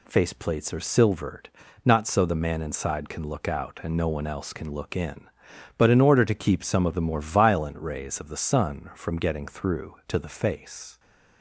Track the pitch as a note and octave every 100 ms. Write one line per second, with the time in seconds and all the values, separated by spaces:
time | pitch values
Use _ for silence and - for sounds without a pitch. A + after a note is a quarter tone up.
0 | - G#2 F2 - - D#2 - E2 - -
1 | A2 E2+ C#2+ - - _ - - B2 A2+
2 | G#2+ - F2 E2 E2 D#2+ D#2 - - D2+
3 | D2 - D#2 D2+ - D2+ C2+ - E2 E2
4 | E2 D2+ D2+ D2 - - D#2 D2 - F#2
5 | E2 C#2 - _ - - - - A2+ B2
6 | C#3 C3+ G#2 G#2 - F#2 - G2 F2 E2
7 | E2 D#2 D#2 G2 A2 F#2 D2 - D#2 C2+
8 | C2+ - D2 D#2 - C3+ E2 C#2 D#2 -
9 | - E2+ E2+ D2+ C#2+ - F#2 D#2+ - -
10 | - A2 - - A2 - - - - -
11 | _ _ _ _